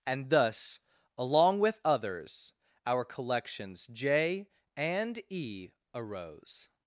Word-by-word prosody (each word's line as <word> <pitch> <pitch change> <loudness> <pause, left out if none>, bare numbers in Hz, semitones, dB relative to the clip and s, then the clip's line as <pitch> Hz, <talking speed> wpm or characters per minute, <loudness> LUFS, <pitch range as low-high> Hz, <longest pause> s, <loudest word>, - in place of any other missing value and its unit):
And 130 +1 -2
thus, 110 - +3 0.4
along 155 +10 +6
with 220 +1 +3
others, 150 -6 -1 0.3
our 125 0 +2
collections 120 -8 -5
J 155 - +1 0.3
and 200 +10 -1
E 110 - -8 0.2
arose. 105 -9 -10
135 Hz, 95 wpm, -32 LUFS, 115-175 Hz, 0.4 s, along